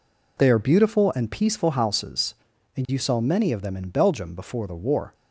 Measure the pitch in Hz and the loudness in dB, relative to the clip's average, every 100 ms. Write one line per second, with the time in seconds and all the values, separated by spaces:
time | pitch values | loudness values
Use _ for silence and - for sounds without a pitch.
0 | _ _ _ - 135 113 127 180 220 208 | _ _ _ 2 4 4 4 4 4 4
1 | 202 131 113 - 214 - 165 131 110 101 | 2 0 -4 -2 -2 0 -2 0 0 -2
2 | 98 64 - - _ _ _ - 127 131 | -6 -6 -6 -8 _ _ _ -8 -4 -4
3 | - 120 117 190 202 107 95 95 92 123 | 0 0 0 0 0 -2 -4 -6 -4 2
4 | 196 156 87 87 - 123 98 85 107 139 | 2 2 -8 -10 -8 -8 -6 -6 -2 -2
5 | 78 _ _ | -2 _ _